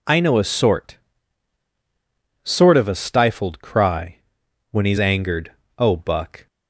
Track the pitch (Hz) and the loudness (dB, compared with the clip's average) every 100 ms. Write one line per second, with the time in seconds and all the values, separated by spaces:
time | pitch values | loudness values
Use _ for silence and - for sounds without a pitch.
0 | - 160 170 117 98 - 120 90 - - | -2 0 2 0 0 0 0 0 -6 -20
1 | _ _ _ _ _ _ _ _ _ _ | _ _ _ _ _ _ _ _ _ _
2 | _ _ _ _ - - 180 151 101 92 | _ _ _ _ -10 4 4 4 2 -6
3 | - 123 117 - 95 - - 117 98 82 | -4 0 0 -2 -8 -10 -4 0 0 -2
4 | 85 - _ _ _ _ _ 110 101 101 | -10 -18 _ _ _ _ _ -4 -2 0
5 | 98 98 92 85 80 _ _ - 120 85 | 0 -2 -4 -6 -10 _ _ -2 -2 -2
6 | 82 80 80 - _ _ | -4 -6 -8 -18 _ _